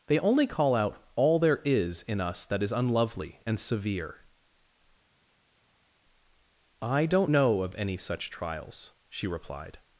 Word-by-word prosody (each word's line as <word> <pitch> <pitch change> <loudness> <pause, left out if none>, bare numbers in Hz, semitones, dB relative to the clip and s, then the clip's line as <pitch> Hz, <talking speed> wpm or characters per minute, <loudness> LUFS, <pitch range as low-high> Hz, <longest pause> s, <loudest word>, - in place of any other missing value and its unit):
They 150 +1 +4
only 255 - +4
call 150 - +2
out 105 -1 -2
all 155 +6 +5
there 160 -4 +3
is 85 -12 +1
in 105 -3 -4
us 90 0 -2
that 100 0 -2
is 100 - -1
unlovely 115 -1 -1
and 110 -2 -1
severe." 100 -7 0 2.6
"I 140 +7 +1
don't 185 -1 +3
know 135 -9 +4
of 95 +1 -6
any 100 -3 -3
such 90 - -3
trials," - - -7
she - - -6
replied. - - -10
115 Hz, 140 wpm, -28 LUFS, 100-150 Hz, 2.6 s, all